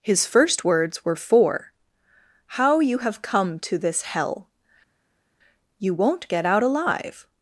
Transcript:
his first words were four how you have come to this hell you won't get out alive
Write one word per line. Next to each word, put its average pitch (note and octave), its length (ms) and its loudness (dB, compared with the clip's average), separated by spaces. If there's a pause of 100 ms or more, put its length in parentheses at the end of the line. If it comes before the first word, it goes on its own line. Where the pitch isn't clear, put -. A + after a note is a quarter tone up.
his - 240 0
first - 400 2
words E3 400 -2
were E3 100 -2
four F3 580 2 (840)
how C#4+ 220 4
you B3+ 200 2
have A#3 220 -6
come F3+ 380 -2
to - 180 -4
this E3 240 -2
hell - 460 -4 (1300)
you F#3+ 160 -2
won't A#3+ 340 0
get E3+ 180 -2
out G3+ 180 2
alive - 640 -4 (140)